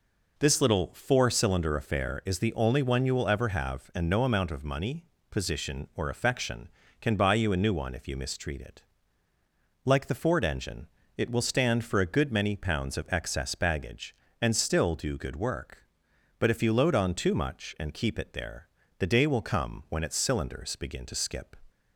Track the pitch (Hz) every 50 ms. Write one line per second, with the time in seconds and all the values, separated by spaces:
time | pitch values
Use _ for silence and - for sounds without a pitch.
0 | _ _ _ _ _ _ _ _ 139 147 147 - 143 117 107 95 85 - - -
1 | - - 139 131 127 120 - - - 104 95 87 82 80 76 73 - - - 71
2 | 64 64 67 - _ 95 92 - 120 113 - - 113 113 123 147 135 123 123 123
3 | 131 131 127 127 113 87 107 - 123 113 92 80 65 65 65 65 - - _ 92
4 | 85 82 95 110 131 131 117 98 92 82 80 69 73 73 69 73 90 120 147 170
5 | - _ _ _ _ _ - 107 90 - 78 69 - - 67 67 67 - _ -
6 | 80 71 67 - - 120 123 - - - 57 58 58 - - _ _ - _ _
7 | - 120 110 92 101 95 104 117 113 107 95 90 98 110 95 78 67 64 64 67
8 | - - 67 67 65 - - - - 76 69 67 69 - - - _ _ _ _
9 | _ _ _ _ _ _ _ _ _ _ _ _ _ _ _ _ _ 127 135 135
10 | - - 139 - - 160 170 165 104 78 69 67 - - 55 57 - - _ _
11 | _ _ _ - 110 - 120 120 117 - - 139 127 120 117 120 110 - - 101
12 | 95 87 - 139 151 139 113 104 101 104 104 - - 90 80 71 67 67 - -
13 | 78 - 92 85 - - - - 67 - - - 90 87 80 76 65 58 57 53
14 | - - _ _ _ _ _ _ 117 117 113 - - - 180 175 120 87 80 73
15 | - 76 71 67 - 67 65 73 101 127 110 62 - - - - _ _ _ _
16 | _ _ _ _ _ _ _ _ 107 113 113 - 120 113 110 117 139 175 160 110
17 | 95 90 87 - - 180 208 117 71 65 - - - - - - 78 76 - -
18 | - 110 - - 67 _ - 67 58 55 57 58 - _ _ _ _ _ _ _
19 | 98 90 117 120 143 156 139 113 - - - 87 67 57 53 52 - _ 78 80
20 | 80 78 - - - - 131 104 73 - - - - - - _ - 69 - 65
21 | 62 - - - - - - 65 - _ - - - - _ _ _ _ _